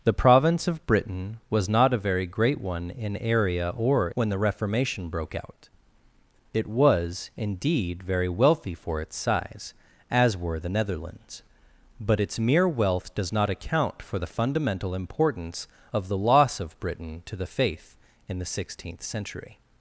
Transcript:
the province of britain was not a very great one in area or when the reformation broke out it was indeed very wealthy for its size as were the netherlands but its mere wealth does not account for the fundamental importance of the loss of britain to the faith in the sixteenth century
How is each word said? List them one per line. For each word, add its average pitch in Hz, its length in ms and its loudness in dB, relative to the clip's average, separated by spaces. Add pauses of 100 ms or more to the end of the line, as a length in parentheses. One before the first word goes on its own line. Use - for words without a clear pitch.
the - 100 4
province 139 540 6
of 165 200 -2
britain 101 500 0 (140)
was 101 180 2
not 123 240 4
a 101 140 -2
very 92 180 0
great 110 340 0
one 87 300 -4
in 104 280 -6
area 92 600 0
or 117 380 2
when 113 140 0
the 98 80 0
reformation 104 720 -2
broke 80 260 -6
out - 340 -12 (840)
it 110 120 0
was 104 720 2
indeed 104 640 -2
very 90 260 0
wealthy 101 460 2
for 80 260 -6
its - 160 -10
size - 600 -4 (340)
as 123 260 4
were 85 220 -4
the 85 120 -6
netherlands 95 760 -4 (560)
but 107 200 2
its 101 200 -2
mere 147 280 4
wealth 101 460 0
does 92 180 -4
not 104 160 2
account 127 540 -2
for - 160 -6
the 85 80 -2
fundamental 113 680 -2
importance 92 720 -4 (260)
of 98 140 -2
the 98 100 -2
loss 123 440 4
of 82 180 -8
britain 82 460 -8
to - 100 -10
the 90 120 -4
faith - 500 -4 (320)
in 92 100 -4
the 90 60 -4
sixteenth - 580 -10
century - 560 -10 (220)